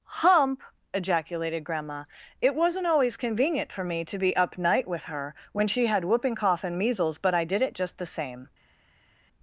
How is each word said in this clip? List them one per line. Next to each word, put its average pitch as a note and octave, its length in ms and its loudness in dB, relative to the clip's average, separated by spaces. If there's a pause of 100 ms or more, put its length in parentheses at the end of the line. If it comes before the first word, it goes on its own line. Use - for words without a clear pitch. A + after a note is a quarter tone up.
"Hump!" C#4+ 600 2 (320)
ejaculated E3 680 -2
grandma, D3+ 420 -6 (360)
"it B3+ 140 4
wasn't F4 320 2
always C#4 300 2
convenient A#3 540 0
for F#3+ 120 -6
me E3+ 220 -4
to G3 120 -6
be F#3 180 2
up F3 220 2
night F3+ 300 2
with E3+ 160 -4
her D3 320 -6 (160)
when G#3 160 0
she A#3+ 180 0
had G#3+ 180 0
whooping A#3 300 0
cough G3 300 0
and F3 120 -2
measles, F#3 440 0
but F3+ 160 2
I E3+ 80 2
did E3+ 180 -2
it - 140 -2
just - 240 -4
the F3 80 -2
same. B2+ 420 -6 (920)